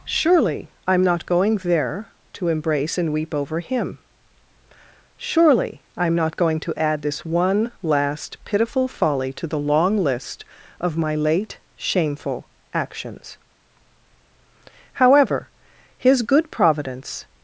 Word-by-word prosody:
"Surely 240 - +2 0.2
I 185 - +4
am 185 - +3
not 175 -2 +1
going 190 +5 +2
there 180 +3 -1 0.2
to 180 - -4
embrace 155 -1 -1
and 165 -4 0
weep 155 +1 -3
over 145 +3 -2
him! 250 +8 -4 1.2
Surely 320 -7 +3
I 175 - 0
am 165 - +1
not 160 0 -1
going 160 -2 +2
to 165 - -4
add 155 -1 -1
this 150 0 -3
one 185 +7 +1
last 145 -1 -1
pitiful 230 +5 0
folly 135 - -1
to 165 - -7
the 155 -1 -3
long 165 +8 +2
list 130 -4 -3 0.4
of 175 -2 -2
my 155 -2 0
late 155 +7 -1 0.2
shameful 155 -6 -2 0.3
actions!" - - -6 1.6
However, 270 +2 +5 0.5
his 255 -1 +5
good 295 +7 +3
providence 145 -5 -1
170 Hz, 125 wpm, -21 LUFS, 155-205 Hz, 1.6 s, However